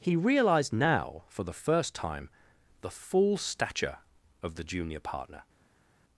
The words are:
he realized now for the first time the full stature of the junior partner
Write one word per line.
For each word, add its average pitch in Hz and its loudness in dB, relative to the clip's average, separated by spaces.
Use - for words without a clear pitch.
he 175 4
realized 185 4
now 110 2
for - -6
the 85 -8
first 160 0
time 73 -6
the 90 -8
full 202 2
stature - -4
of 82 -6
the 87 -8
junior 80 -6
partner 69 -10